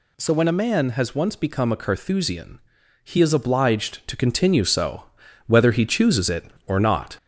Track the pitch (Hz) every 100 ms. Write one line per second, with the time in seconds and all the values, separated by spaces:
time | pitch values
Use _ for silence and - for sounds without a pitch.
0 | _ _ - 156 165 175 240 196 131 117
1 | 123 139 185 - 156 - 120 107 - 95
2 | - 190 170 85 - - _ _ _ _
3 | - 170 160 147 120 127 131 110 - -
4 | - - 123 - 185 165 90 - 80 -
5 | - _ - - - 113 120 113 113 -
6 | 233 131 87 82 - - - 95 107 82
7 | - -